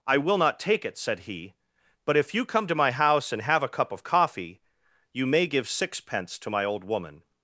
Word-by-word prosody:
"I 135 0 +5
will 185 +9 +2
not 155 -5 +3
take 215 +3 +1
it," - - -7
said - - -3
he; 95 -3 -12 0.5
"but 150 0 +3
if 150 - +2
you 245 +4 0
come 220 -2 0
to 170 - 0
my 145 -4 +4
house 150 +3 +3
and - - -4
have 155 -1 +2
a 135 - -1
cup - - -2
of - - -10
coffee, 90 -1 0 0.5
you 130 +1 -2
may 155 +7 +3
give 135 - -1
sixpence - - -4
to - - -9
my 100 -1 0
old 100 -1 -3
woman." 90 -8 -6
140 Hz, 225 wpm, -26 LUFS, 105-160 Hz, 0.5 s, I